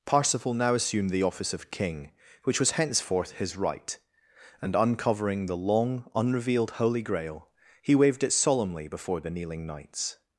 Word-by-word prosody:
Parsifal 140 -3 +3
now 120 +1 +2
assumed 105 -5 +1
the 95 +1 +1
office 90 - -1
of - - -10
King, 75 -3 -5 0.3
which 130 - +1
was 135 -2 +5
henceforth 110 - 0
his - - -5
right; - - -3 0.6
and, 95 - -3
uncovering 105 -4 +1
the 90 -1 -3
long 115 +7 0
unrevealed 120 0 +1
Holy 115 0 +1
Grail, 80 -6 -6 0.3
he 145 - +5
waved 140 -1 +5
it 135 - +2
solemnly 95 - +3
before - - -5
the 80 - -8
kneeling 80 -1 -7
knights. 75 -2 -6
110 Hz, 155 wpm, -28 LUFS, 90-125 Hz, 0.6 s, was